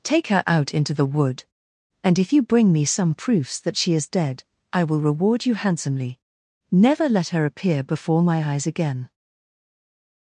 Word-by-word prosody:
Take 320 +4 +1
her 195 -4 +2
out 155 -5 +1
into 150 0 -1
the 145 -1 +1
wood, 135 -2 -2 0.6
and 180 -2 +3
if 190 +7 0
you 295 - +6
bring 230 -4 +4
me 155 -3 +2
some 165 +2 +1
proofs 175 - -2
that 170 -3 -5
she 175 - +2
is 155 -3 -1
dead, 150 -9 -3 0.3
I 180 -1 +2
will 155 -2 -1
reward 180 - 0
you 250 - +2
handsomely. 140 - -3 0.5
Never 270 - +4
let 195 - 0
her 165 -3 0
appear 150 -1 -2
before 160 +3 -1
my 165 -2 +1
eyes 145 -1 -3
again." 145 -7 -4
165 Hz, 175 wpm, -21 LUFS, 145-195 Hz, 0.6 s, you